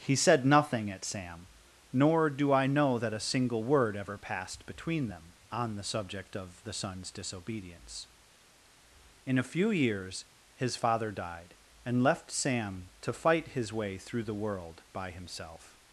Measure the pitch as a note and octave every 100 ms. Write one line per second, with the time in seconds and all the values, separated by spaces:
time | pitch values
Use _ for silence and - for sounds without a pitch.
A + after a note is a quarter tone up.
0 | - C3+ - D#3 C3 D3 D3 A#2 G#2 F#2+
1 | - G#2+ F2 E2+ F2+ - - - - B2
2 | D3 D#3+ D#3 C3+ C#3+ C3+ C3+ C#3 C#3+ A#2+
3 | A2+ G#2+ - C3+ B2 A#2 A2+ D3 A2+ G2+
4 | G2+ G2+ - G2 F#2 - - G2 - D#3+
5 | A#2 E2+ E2 - - A2 A#2 G2+ G2 A2+
6 | F#2+ G2 F#2 G#2 F#2 F2+ A2 - G#2 F#2
7 | F2+ - F#2 F#2+ F2 A2 F2+ E2+ - -
8 | - - - - - - - - - -
9 | - - - C3 B2 D#3 G#3+ F#3+ B2 G2+
10 | F#2+ F#2 - - _ - B2+ - A#2 A2+
11 | A2 G2+ F2 E2+ F2 - - - B2 B2
12 | C3 E3+ - - D3 B2 G#2 F#2 F#2 -
13 | - - E3 E3 D3+ C3+ A2 A2 G#2 F#2+
14 | - A#2+ A2 G#2 G#2+ G2 E2+ E2 - G2+
15 | F#2 F2+ F2 - E2+ E2 - - _